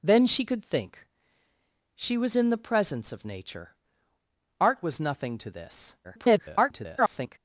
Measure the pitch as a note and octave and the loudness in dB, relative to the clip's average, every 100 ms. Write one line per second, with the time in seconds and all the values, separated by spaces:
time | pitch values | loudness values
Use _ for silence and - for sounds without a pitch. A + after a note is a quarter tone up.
0 | D3+ A3+ B3 - A#3 A#3+ - D3 F#2+ - | 6 6 6 0 -4 -6 -2 -4 -4 -16
1 | _ _ _ _ _ _ _ _ _ _ | _ _ _ _ _ _ _ _ _ _
2 | - A#3+ B3 A#3+ A#3+ A#3 - A3+ G3+ B2 | -4 -2 2 2 2 0 0 0 0 -4
3 | - A#2 G#2+ G2 - E2+ E2+ _ _ _ | -8 -12 -10 -12 -12 -14 -16 _ _ _
4 | _ _ _ _ _ _ G3+ C4 E3+ C#3+ | _ _ _ _ _ _ 2 2 -4 -2
5 | D3+ C#3 B2+ A#2 G#2+ F2 E2 - - _ | -4 -2 -6 -8 -10 -14 -16 -18 -20 _
6 | F2+ - B3 G#3 - - C4 - F2+ - | -20 -2 4 4 2 0 0 -2 -12 -2
7 | A3+ - B2+ _ | -2 -2 -10 _